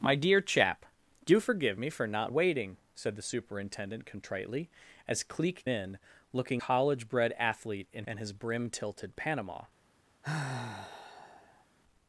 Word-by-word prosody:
"My 135 Hz, -, +7 dB
dear 185 Hz, +7 st, +7 dB
chap, 195 Hz, -, +4 dB, 0.4 s
do -, -, +9 dB
forgive 225 Hz, -2 st, +1 dB
me 130 Hz, +7 st, -3 dB
for 145 Hz, -, -1 dB
not 110 Hz, +3 st, -1 dB
waiting," 155 Hz, -, +2 dB, 0.2 s
said 105 Hz, -, -4 dB
the 105 Hz, -, -7 dB
superintendent 100 Hz, -2 st, -6 dB
contritely, 105 Hz, -, -6 dB, 0.4 s
as -, -, +1 dB
Cleek 175 Hz, +2 st, -2 dB
in, 95 Hz, -6 st, -2 dB, 0.3 s
looking 130 Hz, 0 st, -1 dB
college 130 Hz, -1 st, +3 dB
bred 115 Hz, -1 st, +3 dB
athlete 110 Hz, -4 st, -1 dB
in 110 Hz, -2 st, -10 dB
and 115 Hz, -2 st, -6 dB
his 105 Hz, -3 st, -7 dB
brim 115 Hz, +3 st, -3 dB
tilted 105 Hz, -1 st, -7 dB
panama. -, -, -3 dB
115 Hz, 130 wpm, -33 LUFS, 105-140 Hz, 0.4 s, do